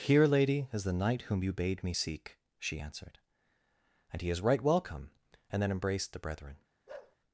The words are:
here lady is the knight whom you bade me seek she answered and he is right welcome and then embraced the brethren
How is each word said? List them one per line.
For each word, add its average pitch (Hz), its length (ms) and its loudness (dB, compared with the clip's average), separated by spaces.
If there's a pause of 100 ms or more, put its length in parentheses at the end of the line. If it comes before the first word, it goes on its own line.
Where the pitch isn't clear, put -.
here 147 240 6
lady 139 480 4
is 104 100 -4
the 92 140 0
knight 113 320 0
whom 95 140 0
you 95 100 0
bade 92 300 -2
me 90 100 -4
seek - 460 -8 (200)
she - 220 -6
answered - 400 -12 (960)
and 87 100 -6
he 87 80 0
is 85 120 0
right 117 200 2
welcome 139 480 0 (400)
and 101 100 0
then 101 120 2
embraced 95 400 -2
the - 80 -12
brethren 73 380 -8 (760)